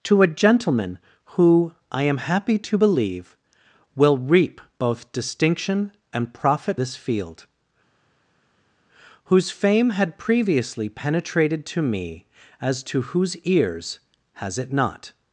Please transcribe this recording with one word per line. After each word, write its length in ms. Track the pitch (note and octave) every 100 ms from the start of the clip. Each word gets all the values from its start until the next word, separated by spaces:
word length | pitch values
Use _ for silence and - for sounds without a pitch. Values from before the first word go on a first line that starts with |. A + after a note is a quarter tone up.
'To 200 | - G3+
a 40 | F#3
gentleman 680 | D#3 G3+ A#3+ G#3 B2 F#2+ F2+ _ _
who, 480 | _ - E3+ E3+ E3+ _ _
I 120 | C3
am 140 | C#3+ C#3
happy 400 | - F#3 A3 G#3+
to 200 | -
believe, 640 | G3+ G#3 D#3 G#2 F2+ F2+ _ _ _ _ _ _ C3
will 200 | D3 C#3
reap 440 | B2+ F3+ D3 - - _
both 320 | B2 A#2 -
distinction 800 | B2+ - - D#3+ E3+ - G3 G3+ _ _
and 200 | A#2+ A#2+
profit 480 | - C#3+ D3+ - F#3
this 180 | B2+
field; 520 | - - A2 F2 D#2 _ _ _ _ _ _ _ _ _ _ _ _ _ _ _ _ - _ _
whose 260 | F#3 F3+
fame 400 | - G3+ G#3+ B3
had 260 | G3 F#3 -
previously 720 | - A#3 G#3 C#3 A2+ - G#2+
penetrated 760 | - C#3+ E3 - E3+ D#3 D#3 -
to 160 | F3
me 420 | C#3+ G2+ E2+ E2+ _ _ - _
as 220 | B2+ C3
to 200 | - C#3
whose 340 | B2 F3 F#3 -
ears 600 | E3 F3+ G2+ E2+ - - _ _ _
has 240 | - G2 F#2
it 140 | C3
not! 420 | C#3 A#2 D#2+ - _ _